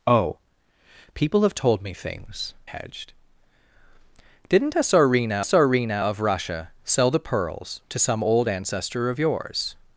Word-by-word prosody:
"Oh, - - +3 0.8
people 205 +8 +1
have 205 -2 +3
told 115 -6 +1
me 100 -3 -9
things," - - -9
hedged. - - -13 1.4
"Didn't 285 - +3
a 330 - +3
Tsarina 125 - +4
Tsarina 125 - +3
of 105 0 -6
Russia 90 -5 -3 0.2
sell 125 0 +4
the 160 - +1
pearls - - -5
to - - -6
some 110 -1 +2
old 115 +2 +2
ancestor 100 +5 -3
of 125 - -5
yours?" 155 +1 -2
120 Hz, 130 wpm, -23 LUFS, 105-150 Hz, 1.4 s, Tsarina